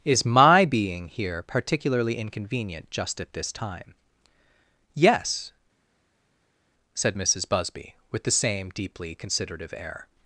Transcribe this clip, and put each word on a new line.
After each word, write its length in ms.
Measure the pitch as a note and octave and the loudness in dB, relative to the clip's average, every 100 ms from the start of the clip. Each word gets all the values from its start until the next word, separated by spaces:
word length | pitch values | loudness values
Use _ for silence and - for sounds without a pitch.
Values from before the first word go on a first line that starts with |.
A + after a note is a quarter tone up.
Is 220 | D#3 B2+ | 2 2
my 400 | A#2 B2 D3 F3+ | 4 8 10 10
being 440 | F#3 B2 G2+ F2 E2+ | 6 2 0 -4 -10
here 340 | - F#2+ E2+ | -6 -4 -4
particularly 720 | - B2+ - - D3 B2 A2+ A2+ | -4 -4 -2 -2 0 0 0 -4
inconvenient 760 | G#2+ A2+ G2+ B2+ G#2 D#2+ - | -6 -8 -6 -6 -6 -10 -10
just 300 | - - - | -8 -6 -8
at 140 | F#2 | -8
this 180 | E2 D#2 | -8 -8
time?" 420 | - G#2+ F2 - - _ _ _ _ _ _ _ _ _ | -8 -10 -10 -16 -20 _ _ _ _ _ _ _ _ _
"Yes!" 580 | D3 F3+ - - - - _ _ _ _ _ _ _ _ _ _ _ _ _ _ | 4 4 4 -2 -8 -10 _ _ _ _ _ _ _ _ _ _ _ _ _ _
said 240 | - A2+ G2 | -2 -2 -2
Missus 280 | F2+ F#2+ | -2 -2
Busby, 520 | - F#2+ F2 - - _ _ | -2 -2 -2 -10 -18 _ _
with 100 | A2+ | -6
the 80 | - | -2
same 400 | - B2 G2 F#2+ | 0 0 -2 -6
deeply 460 | - F#2+ - E2+ D#2+ | -8 -10 -8 -12 -10
considerative 580 | - - F2+ E2 E2 | -6 -4 -4 -8 -12
air. 320 | - E2 - - _ | -10 -10 -12 -16 _